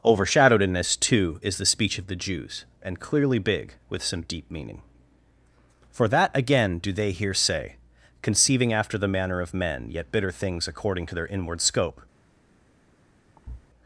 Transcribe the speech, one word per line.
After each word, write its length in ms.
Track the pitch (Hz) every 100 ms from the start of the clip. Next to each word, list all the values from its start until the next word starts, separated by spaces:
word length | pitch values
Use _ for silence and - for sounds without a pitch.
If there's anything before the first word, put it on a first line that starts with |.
Overshadowed 600 | 113 104 95 156 135 110
in 100 | 95
this 220 | 90 87
too 440 | - - 117 87 78
is 160 | 104 90
the 80 |
speech 340 | 92 - 107 -
of 80 | 92
the 80 |
Jews 500 | 92 98 85 55 - - _
and 200 | 95 90
clearly 380 | - 151 139 120
big 360 | 98 87 - - _
with 120 | 90
some 200 | - 87
deep 280 | 85 82 -
meaning: 320 | 80 57 50 - _ _ _ _ _ _ _ _ _ _
for 160 | - 113
that 240 | 143 190
again 460 | 139 123 139 104 87
do 140 | 101
they 180 | 95 104
here 220 | 90 101
say, 420 | 92 - 82 57 - _ _ - _
conceiving 500 | - 101 - 131 120
after 260 | 110 107 104
the 120 | 101
manner 320 | 95 92 90
of 120 | 87
men, 360 | 92 87 65 57
yet 220 | 101 -
bitter 180 | 110 95
things 380 | - 98 85 87
according 360 | - 104 92 82
to 80 |
their 120 | 85 82
inward 320 | 98 85 85
scope? 420 | - 127 87 - - _ _ _ _ _ _ _ _ _ _ _ _ _ - - _ _